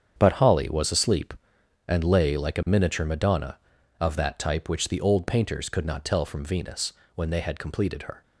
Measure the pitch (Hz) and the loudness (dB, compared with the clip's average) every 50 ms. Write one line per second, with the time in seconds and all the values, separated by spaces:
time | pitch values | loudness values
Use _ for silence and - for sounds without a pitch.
0 | _ _ _ - 107 95 - - 135 127 95 73 60 - - 78 76 - - - | _ _ _ 4 4 4 6 6 6 6 6 4 2 -2 -2 -2 -2 0 0 0
1 | - - 104 76 - _ - - _ _ _ _ _ _ _ _ _ - 90 87 | 2 2 0 0 0 _ -14 -18 _ _ _ _ _ _ _ _ _ 0 0 2
2 | 80 85 95 92 82 73 73 73 71 73 - - - 87 95 101 92 80 - - | 4 4 4 6 4 4 0 0 -2 -2 -2 -2 0 2 4 4 4 2 0 -2
3 | 82 78 80 76 - 101 95 76 - - - _ _ _ _ _ _ _ _ _ | -2 -4 -2 0 2 2 2 0 -2 -8 -12 _ _ _ _ _ _ _ _ _
4 | 82 82 78 76 73 71 - - - 80 76 80 - - 82 78 - - - - | -2 -2 0 0 -2 -4 -4 -4 -4 -2 -2 -2 -2 -4 -4 -4 -4 -4 -4 -2
5 | - 101 101 95 85 - - 120 110 - - 69 69 - - 95 76 82 76 73 | 2 2 2 2 0 0 0 0 0 -2 -4 -8 -8 -4 -4 -4 -4 -4 -6 -6
6 | - - 104 85 73 - - 76 73 80 92 87 - - - - - - _ _ | -4 -2 0 0 0 -4 -6 -10 -6 -4 -4 -4 -4 -8 -8 -8 -8 -8 _ _
7 | _ _ _ - 82 78 85 85 80 80 - - - 82 - - 101 90 - - | _ _ _ -6 -4 -2 -2 -2 -4 -4 -8 -8 -10 -8 -4 -2 -2 -2 -4 -6
8 | - - - - _ _ _ _ | -10 -14 -14 -16 _ _ _ _